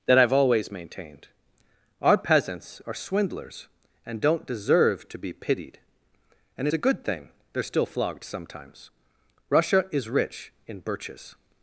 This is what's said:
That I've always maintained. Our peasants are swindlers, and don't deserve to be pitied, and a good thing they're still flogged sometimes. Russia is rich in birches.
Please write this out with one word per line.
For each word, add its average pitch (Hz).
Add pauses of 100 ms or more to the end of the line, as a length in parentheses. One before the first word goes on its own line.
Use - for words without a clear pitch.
That 127
I've 123
always 127
maintained. 85 (720)
Our 170
peasants -
are 113
swindlers, 127 (380)
and 117
don't 151
deserve 117
to -
be 90
pitied, 90 (800)
and 131
a 165
good 247
thing 76 (220)
they're 127
still 131
flogged 95
sometimes. - (600)
Russia 170
is 127
rich - (140)
in 101
birches. - (260)